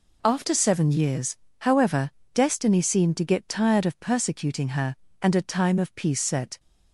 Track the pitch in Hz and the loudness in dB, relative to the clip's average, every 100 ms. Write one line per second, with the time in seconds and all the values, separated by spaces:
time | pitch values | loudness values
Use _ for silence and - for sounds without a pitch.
0 | _ _ 226 269 - 320 - 175 151 147 | _ _ -2 0 -2 0 0 2 2 2
1 | 147 131 127 - - _ 254 262 226 139 | 0 -2 -6 -10 -20 _ 0 2 2 0
2 | 139 _ - - 277 - 233 185 165 202 | -2 _ -6 0 0 2 2 2 2 2
3 | 175 160 165 185 - - 220 214 180 - | 2 0 0 -2 -2 -2 2 2 0 -4
4 | - 247 - 156 151 143 135 139 135 135 | -4 -2 -2 -4 -6 -4 -4 -2 -4 -6
5 | - _ 190 180 - 185 180 185 180 - | -18 _ 0 0 -2 -2 0 0 -2 -4
6 | 165 135 - 143 127 - _ _ _ | -2 -2 -2 -4 -6 -14 _ _ _